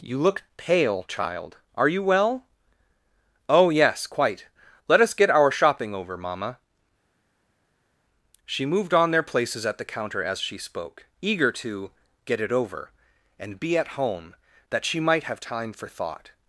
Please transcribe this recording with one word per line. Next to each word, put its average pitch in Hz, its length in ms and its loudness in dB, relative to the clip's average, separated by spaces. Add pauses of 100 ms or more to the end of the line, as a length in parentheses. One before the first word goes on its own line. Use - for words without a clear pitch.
"You 123 140 -6
look 175 260 0 (140)
pale, 120 460 2
child. 85 540 -8 (180)
Are 135 120 2
you 180 140 0
well?" 202 460 2 (1000)
"Oh, 175 220 6
yes, 151 380 4
quite. 117 400 -2 (400)
Let 175 120 6
us 226 140 4
get 202 160 4
our 147 220 6
shopping 135 420 2
over, 92 240 -8
mamma." 92 400 -8 (1900)
She - 180 -6
moved 180 300 0
on 165 180 4
their 165 100 2
places 120 440 -2
at 104 120 -2
the 117 60 -10
counter 107 400 -6
as 95 160 -4
she - 160 -8
spoke, - 500 -12 (140)
eager 170 320 0
to 101 400 -8 (320)
"get 117 160 -2
it 107 120 -4
over" 95 400 -4 (460)
and 98 220 -12
be 165 160 -2
at 160 120 0 (120)
home, 90 360 -4 (340)
that 117 160 -4
she 165 140 -4
might 160 240 0
have 117 180 -8
time 113 320 -8
for 104 160 -12
thought. - 420 -8 (200)